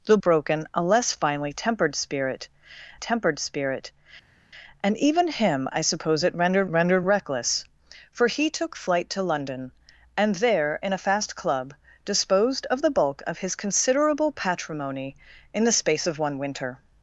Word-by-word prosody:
The 215 0 +6
broken 155 -2 +2
a 170 - 0
less 215 +8 +3
finely 145 -2 -2
tempered 190 -7 0
spirit 135 -3 -3 0.5
tempered 220 -10 -1
spirit; 135 -3 -4 0.9
and 200 +2 +1
even 310 +6 +3
him 205 - 0
I 155 - -1
suppose 160 -1 +1
it 180 - +2
rendered 185 +2 +2
rendered 175 +2 +3
reckless; 150 -11 +1 0.5
for 240 - +3
he 295 +7 +1
took 325 +3 -5
flight 175 -1 -1
to 195 - -2
London, 135 -7 -4 0.5
and 210 +1 +2
there, 170 -8 +1
in 195 -1 -3
a 185 - -4
fast 205 +1 0
club, 130 +1 -3 0.3
disposed 205 +5 +2
of 255 +2 -1
the 320 -2 +3
bulk 140 - 0
of 170 - -5
his 185 -1 -3
considerable 290 +9 +2
patrimony 140 - -5 0.4
in 215 +3 +2
the 235 - +4
space 155 -2 +3
of 160 -4 -2
one 145 -3 -2
winter. 135 -2 -7
180 Hz, 155 wpm, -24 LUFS, 145-215 Hz, 0.9 s, The